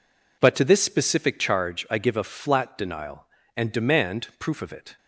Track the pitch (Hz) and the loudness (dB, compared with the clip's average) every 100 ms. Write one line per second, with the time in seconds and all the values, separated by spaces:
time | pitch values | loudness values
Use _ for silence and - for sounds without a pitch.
0 | _ _ _ _ 131 - 135 202 - - | _ _ _ _ 4 6 4 4 4 -2
1 | - 156 139 - - 98 87 85 - 110 | 0 0 -2 -2 0 0 -2 -6 -6 -2
2 | 123 110 98 - 143 135 123 - 95 80 | 0 0 -6 -8 0 0 0 -6 -6 -6
3 | 76 69 _ _ _ - 113 117 117 156 | -10 -12 _ _ _ -4 -2 -2 2 2
4 | 92 104 - _ - 156 98 76 - - | 2 -4 -10 _ -8 -6 -8 -12 -18 -20